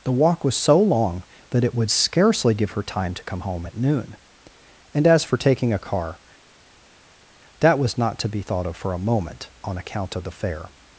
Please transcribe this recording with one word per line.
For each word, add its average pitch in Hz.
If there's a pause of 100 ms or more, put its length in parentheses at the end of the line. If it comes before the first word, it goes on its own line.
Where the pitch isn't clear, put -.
The 131
walk 151
was 135
so 151
long 113 (280)
that 120
it 120
would 113
scarcely 180
give 104
her 101
time 92
to -
come 90
home 90
at -
noon, 135 (760)
and 147
as 165
for -
taking 123
a 95
car, 82 (1400)
that 151
was 139
not 117
to 113
be 104
thought 92
of 85
for 95
a 90
moment 98 (140)
on 95
account 95
of 92
the 90
fare. 85 (280)